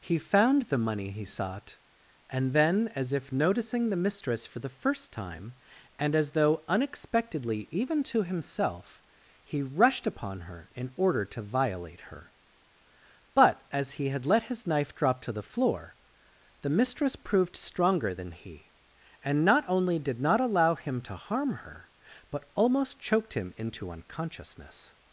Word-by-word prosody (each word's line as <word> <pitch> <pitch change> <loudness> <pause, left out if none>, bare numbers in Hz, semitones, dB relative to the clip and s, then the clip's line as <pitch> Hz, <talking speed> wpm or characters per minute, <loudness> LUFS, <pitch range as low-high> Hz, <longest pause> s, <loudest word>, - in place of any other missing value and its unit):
He 170 - 0
found 230 - +4
the 140 - -1
money 105 -3 -2
he 105 +1 -8
sought, 95 0 -5 0.5
and 130 0 -1
then, 175 +9 +4
as 135 0 -2
if 140 0 -2
noticing 220 - +1
the - - 0
mistress 175 - 0
for - - -10
the 135 - -7
first 275 - -2
time, 95 +5 -9 0.5
and 150 +1 +1
as 155 -2 +2
though 155 0 +3
unexpectedly 185 - -1
even 260 - 0
to 230 -5 0
himself, 175 -4 -3 0.4
he 145 - -4
rushed 190 - +3
upon 95 -1 -5
her 85 0 -14
in 125 0 -7
order 185 - +2
to 115 - -8
violate 105 - -2
her. - - -17 1.0
But - - +7
as 140 -1 -1
he 140 -2 -2
had 135 -1 -4
let 225 +9 +5
his 240 -1 -5
knife 150 -4 0
drop 130 -3 +1
to 120 - -5
the 105 -2 -6
floor, 250 - -1 0.6
the 140 - -2
mistress 250 - +3
proved 185 -3 +1
stronger 180 - +1
than 90 -1 -9
he, 85 - -17 0.5
and 145 +3 +2
not 260 +10 +6
only 180 -2 +2
did 135 -5 -4
not 165 - +4
allow 175 -10 +4
him 135 -6 -5
to 120 - -9
harm 255 +5 -2
her, - - -16 0.4
but 145 0 -7
almost 260 +5 +2
choked 220 0 0
him 90 -1 -4
into 110 -4 -6
unconsciousness. 155 - -8
150 Hz, 160 wpm, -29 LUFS, -, 1.0 s, But